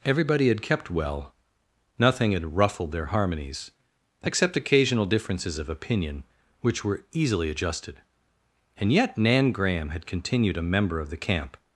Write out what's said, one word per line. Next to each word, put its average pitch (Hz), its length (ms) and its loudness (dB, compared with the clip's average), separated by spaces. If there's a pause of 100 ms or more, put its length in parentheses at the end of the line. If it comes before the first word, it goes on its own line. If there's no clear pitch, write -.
Everybody 143 440 2
had 110 160 2
kept - 260 -2
well, 73 420 -4 (680)
nothing 120 320 4
had 82 260 -2
ruffled 95 340 2
their 80 160 -4
harmonies, 82 640 -4 (540)
except 180 340 0
occasional 131 480 4
differences 90 540 -2
of 73 100 -8
opinion 78 540 -4 (380)
which 117 220 -2
were 101 280 -2
easily 107 400 0
adjusted, 82 460 -6 (800)
and 104 140 2
yet 214 240 2
Nan 123 360 4
Graham 90 380 -2
had 80 180 -8
continued 95 500 0
a 82 60 -2
member 87 360 0
of 73 120 -8
the 80 60 -8
camp. 78 380 -4 (200)